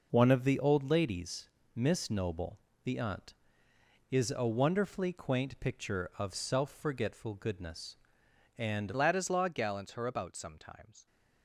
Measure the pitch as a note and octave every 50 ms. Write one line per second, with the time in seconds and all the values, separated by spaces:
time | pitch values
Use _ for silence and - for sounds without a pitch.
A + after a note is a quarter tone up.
0 | _ _ - A#2+ A#2+ B2+ C3+ B2+ B2 C#3 C#3 - C#3 C#3+ D3 D3 C3+ C3 D#3 E3+
1 | E3 B2 F#2+ F2+ E2+ - - - - _ _ _ _ _ _ A2 A#2+ C#3+ F3+ -
2 | - - A2 G2 F#2 F2 E2+ E2+ F2 F2 G2+ - _ _ _ _ _ B2+ B2+ B2+
3 | B2 G#2+ F2+ - - - - _ _ _ _ _ _ _ _ _ _ _ _ _
4 | _ _ C3 C3 A#2+ G#2+ C#3 - B2 A#2 A2 A#2+ C3+ D3+ F#3 G3+ G3+ - - -
5 | F#3+ F3+ F3+ - - - C3 B2+ C3+ C3+ - - - C3+ - - - - G2+ F#2
6 | F2 - - - G2+ F#2+ - - - - C3+ C3 D3 C#3+ - - - D#3 C#3 B2
7 | A2+ G2 - - - A2+ G#2 G2 - A2+ G2+ F#2 F2+ E2 D#2+ - - - - _
8 | _ _ _ _ _ _ _ _ _ _ _ - A#2 G#2+ G#2+ G#2 G#2 G2 - C3
9 | C#3+ E3 F3 F#3+ F3+ - F3+ F3+ F#3 F#3 D#3 - A2+ G#2 G2+ G2+ G2 - - B2
10 | A#2 B2 C3 A2+ F#2+ E2+ - - - F2 D#2+ E2 - - - - - - A2 -
11 | _ _ _ _ _ _ _ _